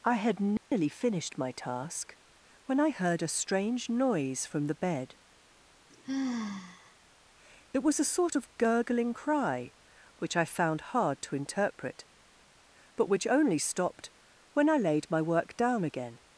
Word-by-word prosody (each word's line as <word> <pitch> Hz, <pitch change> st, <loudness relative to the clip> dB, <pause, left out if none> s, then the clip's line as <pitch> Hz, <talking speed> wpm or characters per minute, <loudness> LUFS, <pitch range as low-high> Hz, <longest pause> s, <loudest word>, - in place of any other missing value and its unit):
I 235 Hz, +1 st, +4 dB
had 220 Hz, -3 st, +1 dB
nearly 200 Hz, -6 st, +1 dB
finished 195 Hz, -1 st, -2 dB
my 130 Hz, -1 st, -3 dB
task 125 Hz, +6 st, -6 dB, 0.5 s
when 265 Hz, +1 st, +1 dB
I 305 Hz, +1 st, +5 dB
heard 180 Hz, -, 0 dB
a 165 Hz, -, -1 dB
strange 205 Hz, +10 st, 0 dB
noise 230 Hz, -, +1 dB
from 150 Hz, -2 st, -2 dB
the 155 Hz, -, -1 dB
bed. 155 Hz, -5 st, -3 dB, 2.6 s
It 265 Hz, +3 st, 0 dB
was 305 Hz, 0 st, +4 dB
a 295 Hz, -, +3 dB
sort 345 Hz, -4 st, +2 dB
of 285 Hz, -5 st, -1 dB
gurgling 235 Hz, +1 st, +2 dB
cry 235 Hz, -, -1 dB, 0.5 s
which 170 Hz, 0 st, -3 dB
I 170 Hz, -, +5 dB
found 160 Hz, +2 st, -1 dB
hard 215 Hz, -, +1 dB
to -, -, -5 dB
interpret, 160 Hz, +9 st, -3 dB, 0.9 s
but 230 Hz, -, +2 dB
which 195 Hz, -1 st, +2 dB
only 255 Hz, -, +5 dB
stopped 175 Hz, +5 st, -1 dB, 0.4 s
when 295 Hz, 0 st, +5 dB
I 310 Hz, -, +6 dB
laid 155 Hz, -, +1 dB
my 160 Hz, -1 st, +2 dB
work 170 Hz, +1 st, 0 dB
down 240 Hz, -4 st, +2 dB
again. 125 Hz, -6 st, -6 dB
195 Hz, 145 wpm, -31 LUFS, 155-245 Hz, 2.6 s, I